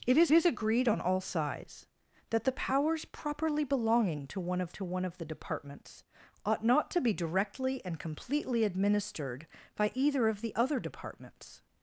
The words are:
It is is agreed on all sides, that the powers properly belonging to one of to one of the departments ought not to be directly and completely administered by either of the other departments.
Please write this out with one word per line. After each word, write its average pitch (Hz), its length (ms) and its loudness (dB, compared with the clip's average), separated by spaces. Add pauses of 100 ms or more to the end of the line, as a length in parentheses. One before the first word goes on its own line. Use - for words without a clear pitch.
It 254 100 6
is 330 140 6
is 320 140 6
agreed 226 420 2
on 202 140 2
all 185 200 2
sides, - 640 -4 (440)
that 226 160 0
the 254 60 4
powers 294 540 0
properly 294 580 -2
belonging 220 640 2
to - 120 -6
one 180 220 -2
of 170 140 -6
to - 120 -8
one 180 220 -2
of 175 140 -6
the 170 60 -6
departments - 800 -10 (420)
ought 220 200 0
not 254 260 2
to 359 100 2
be 240 120 0
directly 190 720 -2
and 165 140 -4
completely 233 640 -2
administered 180 840 -2 (300)
by 208 180 0
either 262 340 2
of 214 120 -2
the 226 140 -6
other 254 260 0
departments. - 840 -12 (200)